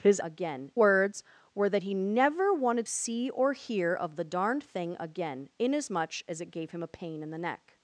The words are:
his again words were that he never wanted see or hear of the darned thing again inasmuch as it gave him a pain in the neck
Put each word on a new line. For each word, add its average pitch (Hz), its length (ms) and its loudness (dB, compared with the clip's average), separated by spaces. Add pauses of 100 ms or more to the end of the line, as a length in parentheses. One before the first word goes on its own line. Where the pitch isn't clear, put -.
his 202 220 6
again 151 520 -6
words 202 480 6 (320)
were 202 140 2
that 190 160 2
he 196 100 -4
never 269 600 2
wanted 240 340 0
see 240 440 -4
or 269 220 2
hear 185 400 -2
of 160 240 -4
the 175 80 -4
darned 196 380 -2
thing 175 380 -6
again 156 480 -6 (100)
inasmuch 233 560 -2 (140)
as 165 120 -8
it 165 120 -10
gave 160 180 -8
him 170 120 -8
a 165 60 -8
pain 160 340 -10
in 156 80 -10
the 160 80 -8
neck 165 340 -8 (120)